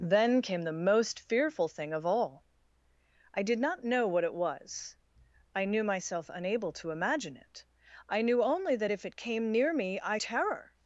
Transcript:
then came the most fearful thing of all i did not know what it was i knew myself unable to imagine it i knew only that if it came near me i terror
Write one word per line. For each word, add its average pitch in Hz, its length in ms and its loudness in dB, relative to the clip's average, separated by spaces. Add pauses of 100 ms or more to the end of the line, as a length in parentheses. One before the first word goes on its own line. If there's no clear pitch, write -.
then 226 380 6
came 180 220 -4
the 160 100 -2
most 196 460 2
fearful 240 480 0
thing 156 260 -6
of 160 140 -2
all 180 360 0 (920)
i 202 80 0
did 220 160 0
not 311 240 0
know 240 240 2
what 175 160 2
it 170 100 -2
was - 640 -6 (560)
i 196 120 0
knew 214 180 0
myself 185 500 -2
unable 185 400 -2
to - 160 -8
imagine 175 480 -2
it - 280 -20 (440)
i 214 140 0
knew 240 180 4
only 302 360 2
that 208 140 0
if 202 140 -2
it - 140 -10
came 226 340 -2
near 269 220 4
me 190 260 -2
i 208 200 -2
terror 269 540 -2 (120)